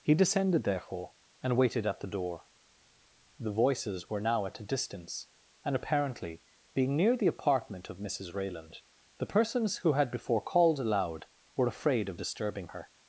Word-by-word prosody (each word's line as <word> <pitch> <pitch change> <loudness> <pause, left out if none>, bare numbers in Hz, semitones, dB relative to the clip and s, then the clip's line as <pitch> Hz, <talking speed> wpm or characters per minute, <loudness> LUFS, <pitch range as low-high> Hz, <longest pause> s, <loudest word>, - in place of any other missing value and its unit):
He 150 - +6
descended 190 -1 +4
therefore, 90 -2 -3 0.3
and 125 -1 +1
waited 125 -3 +3
at 100 - -1
the - - -7
door. 90 -4 -5 0.9
The 110 - -3
voices 110 -4 +1
were 105 -2 -2
now 115 -1 +1
at - - -11
a 105 - -10
distance; 100 -8 -4 0.4
and 140 - 0
apparently 130 - -2 0.3
being 135 +2 +2
near 215 +9 +5
the 220 -6 +4
apartment 110 -10 0
of 90 - -10
Missus 95 -3 -6
Rayland, 90 -5 -6 0.4
the - - -3
persons 225 0 +2
who 165 -4 +4
had 140 -2 +3
before 120 -2 0
called 165 -4 +4
aloud 100 -9 -1 0.3
were 125 - +3
afraid 120 -4 +1
of 90 - -8
disturbing 100 -2 -4
her. - - -12
115 Hz, 165 wpm, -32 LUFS, 95-145 Hz, 0.9 s, He